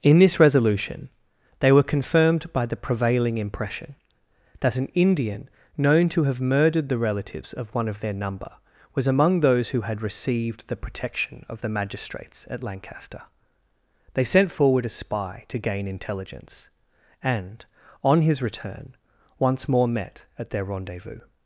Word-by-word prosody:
In 145 +2 +8
this 185 -1 +7
resolution 130 -10 +4 0.5
they 135 - +5
were 140 +1 +8
confirmed 160 +4 +2
by 125 -2 -1
the 120 - -5
prevailing 120 -1 0
impression, 105 - -7 0.7
that - - +1
an 130 +1 -2
Indian 140 - +1 0.3
known 155 +4 +4
to 165 -1 +1
have 135 -3 -1
murdered 145 +3 +2
the 130 - 0
relatives 105 -4 -4
of 115 -3 -9
one 115 -2 -1
of 105 -1 -6
their 105 -1 -4
number 100 -1 -7 0.4
was 135 0 0
among 150 +7 +4
those 125 -5 +3
who 125 - -1
had 110 0 -6
received 115 +1 -2
the - - -3
protection - - -6
of 115 - -11
the 110 - -4
magistrates 100 -2 -6
at - - -8
Lancaster. 100 +2 -11 0.9
They 130 - +2
sent 185 +9 +5
forward 130 -4 +3
a 110 - -3
spy 105 +2 -4
to 125 - -5
gain 100 -2 -4
intelligence, 95 0 -10 0.5
and, 110 -5 -4 0.4
on 150 +4 +5
his 155 -3 +2
return, 120 -4 -7 0.4
once 130 +2 +1
more 125 -2 +4
met 115 -5 -6
at - - -8
their 100 -2 -4
rendezvous. 95 -2 -10
125 Hz, 155 wpm, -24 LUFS, 105-140 Hz, 0.9 s, In